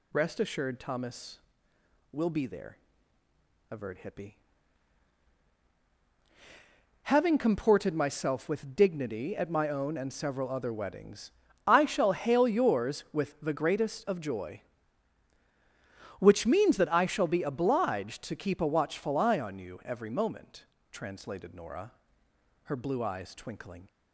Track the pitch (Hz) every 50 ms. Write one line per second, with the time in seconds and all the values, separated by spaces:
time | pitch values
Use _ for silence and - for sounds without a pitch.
0 | _ _ - 147 156 175 - - 214 - - - 139 131 123 123 - - 131 123
1 | 123 120 - - - - - _ _ _ _ _ _ _ _ _ _ _ _ _
2 | _ _ - 139 165 175 156 156 135 107 90 73 50 53 - _ _ _ _ _
3 | _ _ _ _ _ _ _ _ _ _ _ _ _ _ 117 107 104 95 92 -
4 | - 101 _ - 101 104 - _ _ _ _ _ _ _ _ _ _ _ _ _
5 | _ _ _ _ _ _ _ _ _ _ _ _ _ _ _ _ _ _ _ _
6 | _ _ _ _ _ _ _ - - - - - - _ _ _ _ _ _ _
7 | _ - 262 302 311 349 320 - - 226 202 - - 226 208 196 - 196 160 160
8 | 143 143 - - - 143 135 123 - - 156 - - 139 131 - 202 190 165 143
9 | 131 113 110 107 123 170 208 - 175 160 170 156 151 147 147 139 139 143 165 135
10 | 131 139 - - - 143 131 131 131 123 131 131 120 120 113 107 104 92 - -
11 | 107 107 104 - - - _ _ _ _ _ _ _ - 220 269 302 - - -
12 | 247 202 175 - - 226 240 247 254 247 196 226 262 240 156 123 120 131 147 -
13 | - _ - 151 139 - - _ 151 151 147 - 147 165 190 208 226 214 - -
14 | - - 190 175 151 151 123 104 87 78 104 - _ _ _ _ _ _ _ _
15 | _ _ _ _ _ _ _ _ _ _ _ _ _ _ _ _ _ _ _ -
16 | - - - - 190 202 202 - - 214 302 403 427 381 - - 175 147 165 170
17 | 185 180 - - 185 160 170 175 156 143 135 123 170 196 262 330 370 277 117 101
18 | 95 110 - - - - 165 - - 202 180 - 170 147 147 160 143 - - -
19 | - 156 139 151 202 233 220 160 120 101 95 95 92 90 90 - - - 123 113
20 | 117 107 117 175 226 208 - - - - - - - _ _ _ _ _ - -
21 | - 101 98 92 - 117 101 92 87 87 92 90 85 78 73 85 98 117 _ _
22 | _ _ _ _ _ _ _ _ _ _ _ _ _ - 151 127 117 139 135 123
23 | 113 104 92 92 92 - - - - 131 107 - - 101 87 90 92 - _ _
24 | _ _